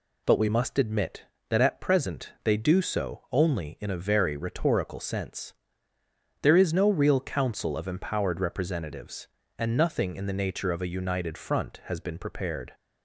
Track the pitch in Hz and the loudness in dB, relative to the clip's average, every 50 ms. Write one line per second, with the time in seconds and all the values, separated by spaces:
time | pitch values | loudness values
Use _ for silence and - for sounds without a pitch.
0 | _ _ _ _ _ - 113 85 110 104 107 120 127 - _ - 127 107 107 107 | _ _ _ _ _ 2 4 4 4 2 2 0 0 0 _ 0 0 0 0 -2
1 | 90 - - - - _ _ _ _ _ 110 110 123 135 - _ - - 190 180 | -2 -2 -6 -14 -20 _ _ _ _ _ 2 2 2 2 0 _ 0 2 2 2
2 | 131 95 82 - - - - _ _ 110 107 107 110 143 170 190 175 - - 90 | 2 -2 -8 -8 -12 -18 -20 _ _ 0 0 2 4 4 4 4 4 0 -2 -2
3 | 69 62 62 - _ _ - 131 160 165 135 98 80 73 - _ 104 101 95 87 | -2 -2 -6 -10 _ _ 2 2 4 4 2 0 -2 -6 -8 _ -4 -4 -4 -4
4 | 87 101 104 107 95 80 73 71 82 90 _ - - 143 120 101 80 - - 65 | 0 0 2 2 2 0 -2 -4 -6 -6 _ -2 0 2 2 2 0 -4 -8 -10
5 | - - - 104 85 - - - - - _ _ _ _ _ _ _ _ _ _ | -8 -6 -4 -6 -6 -6 -10 -14 -14 -14 _ _ _ _ _ _ _ _ _ _
6 | _ _ _ _ _ _ _ _ - 143 160 180 190 160 156 185 196 214 202 156 | _ _ _ _ _ _ _ _ 4 6 8 8 6 4 4 2 4 4 4 4
7 | 143 147 139 131 - - - 143 135 123 107 - - 82 71 71 85 92 90 87 | 4 4 4 2 0 -2 -2 0 0 0 -2 -2 -4 -2 -2 -2 -4 -4 -6 -6
8 | - - 110 107 101 95 87 87 92 85 - - 92 92 92 85 82 76 71 69 | -4 -2 -2 0 2 0 2 0 -2 -2 0 -4 -4 -2 -4 -4 -4 -6 -8 -10
9 | 62 - - - - _ _ _ _ _ _ - 117 113 117 131 160 170 - - | -12 -12 -14 -16 -16 _ _ _ _ _ _ -4 -2 0 2 2 2 0 0 -2
10 | 107 92 87 76 98 98 95 98 98 95 - - - 92 87 85 92 90 87 92 | -2 -2 -4 -4 -4 -2 -2 0 -2 -2 -2 -2 -2 -2 0 0 -2 -4 -4 -4
11 | 92 92 90 92 87 85 80 - - - 147 127 78 58 - - - - 92 82 | -2 -2 -2 -2 -2 -4 -6 -8 -4 -2 -2 -2 -2 -4 -10 -18 -8 -6 -6 -4
12 | - 87 82 85 - 104 _ - 98 87 80 69 62 - - _ _ _ _ _ | -4 -6 -8 -6 -8 -8 _ -4 -4 -4 -4 -6 -8 -12 -16 _ _ _ _ _